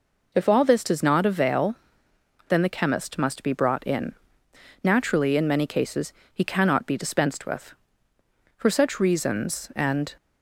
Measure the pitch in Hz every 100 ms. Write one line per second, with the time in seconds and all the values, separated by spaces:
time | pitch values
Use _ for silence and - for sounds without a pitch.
0 | _ _ _ - 180 214 277 233 - 160
1 | 151 151 202 180 131 131 180 233 _ _
2 | _ _ _ _ _ 175 180 - 160 -
3 | - - 139 - 139 131 127 131 - 135
4 | - - _ _ _ - - _ 190 220
5 | - 165 139 143 156 147 147 - - -
6 | 147 _ _ - 185 185 190 147 - 139
7 | - - 147 - - - - - _ _
8 | _ _ _ _ _ _ 226 - 285 -
9 | 190 170 - 104 170 - - - 143 143
10 | 147 - _ _